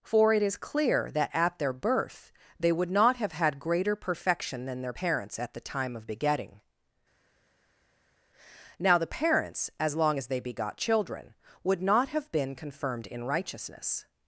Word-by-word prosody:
For 220 0 +6
it 215 - +4
is 205 0 +1
clear 295 -3 +1
that 150 - +1
at 170 +1 +2
their 140 -4 0
birth 220 - -2 0.3
they 170 0 +4
would 175 +2 0
not 225 +6 +6
have 210 -6 -2
had 155 -3 +1
greater 175 +7 +1
perfection 180 -9 -2
than 130 -1 -5
their 125 -1 -5
parents 150 - -2
at 120 - -6
the 120 - -8
time 130 -1 -4
of 110 0 -13
begetting. 115 -2 -2 2.2
Now 180 0 +7
the 165 -1 -1
parents, 320 +1 +1
as 155 -1 0
long 155 -3 +3
as 135 - -4
they 130 -1 -1
begot 120 -4 -5
children, 220 -3 -1 0.3
would 190 -1 +1
not 220 +7 +4
have 305 -1 -3
been 135 -3 -1
confirmed 130 -5 -6
in 120 +3 -8
righteousness. 165 +8 -3
165 Hz, 165 wpm, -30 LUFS, 130-200 Hz, 2.2 s, Now